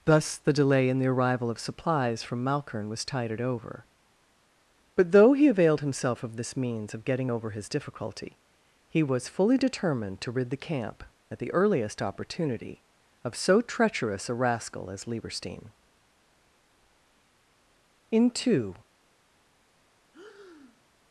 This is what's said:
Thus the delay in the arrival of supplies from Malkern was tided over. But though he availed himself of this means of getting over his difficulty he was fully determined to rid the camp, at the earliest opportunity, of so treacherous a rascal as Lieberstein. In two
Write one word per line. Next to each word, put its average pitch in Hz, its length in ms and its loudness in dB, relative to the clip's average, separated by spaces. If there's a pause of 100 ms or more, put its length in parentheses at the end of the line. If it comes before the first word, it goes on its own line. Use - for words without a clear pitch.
Thus 156 320 4
the - 160 2
delay 135 360 4
in 131 100 2
the 131 80 2
arrival 127 420 2
of 110 100 -6
supplies 131 640 -2
from 120 200 -4
Malkern 131 460 -4
was 110 160 -8
tided 117 340 -4
over. 120 460 -6 (1080)
But 180 160 2
though 208 220 10
he 285 140 6
availed 170 340 4
himself 135 420 -2
of 113 140 -10
this 120 200 -8
means 117 360 -4
of 113 120 -12
getting 131 260 -2
over 113 220 -4
his 104 180 -10
difficulty - 720 -8 (520)
he 160 120 2
was 131 260 -2
fully 233 300 2
determined 131 600 -2
to - 120 -8
rid 120 180 -2
the 135 80 -4
camp, - 460 -8 (260)
at - 120 -12
the - 120 -6
earliest 131 500 0
opportunity, - 840 -6 (380)
of 120 100 -6
so 190 260 4
treacherous 131 720 -2
a 123 40 -2
rascal 117 580 -2
as 98 140 -12
Lieberstein. 107 680 -10 (2500)
In 233 180 4
two 123 460 0 (2250)